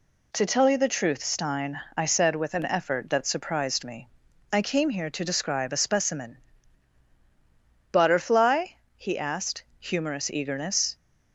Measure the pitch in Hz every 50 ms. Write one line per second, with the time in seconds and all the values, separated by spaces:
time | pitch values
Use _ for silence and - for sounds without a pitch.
0 | _ _ _ _ _ _ - - 208 - - 247 269 269 277 254 269 247 - -
1 | 202 170 139 - - - - - 170 151 139 139 139 143 143 143 - - - -
2 | 160 156 - - 175 165 156 156 156 151 - - 156 - - 180 - - 135 127
3 | - - 147 139 - - - 156 - - 165 151 139 131 - - - 123 117 113
4 | 117 - - - _ _ _ _ _ _ - 208 208 - - 277 311 311 220 185
5 | 165 156 - - 180 254 247 - - - 143 135 131 127 147 - - - 208 202
6 | 196 - 175 143 123 117 123 - - _ - _ _ _ _ _ _ _ _ _
7 | _ _ _ _ _ _ _ _ _ _ _ _ _ _ _ _ _ _ - 175
8 | 170 160 170 180 - - 226 226 226 240 269 311 359 370 _ _ _ _ _ _
9 | - 196 180 - 151 143 151 185 - - - - - _ _ _ - - 185 175
10 | 160 156 143 143 - - - 151 139 139 139 135 143 185 202 - - - - _
11 | _ _ _ _ _ _